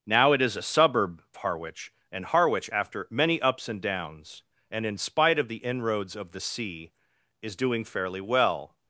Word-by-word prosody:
Now 120 +6 +7
it 140 - +3
is 125 -5 +1
a - - -6
suburb 100 - +3 0.2
Harwich, - - -6 0.2
and - - -7
Harwich, - - +3
after - - -3
many 160 +7 +2
ups 130 0 +1
and 110 -4 -7
downs, 80 -6 -6 0.3
and 110 0 -4
in 105 -2 -4
spite 155 +7 +3
of 140 - 0
the 115 - -7
inroads 115 -6 -3
of 100 -4 -11
the 95 - -11
sea, 85 -8 -6 0.5
is 110 -3 -9
doing 120 -3 -1
fairly 95 -1 -5
well. 125 +6 +1
110 Hz, 175 wpm, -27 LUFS, 95-130 Hz, 0.5 s, Now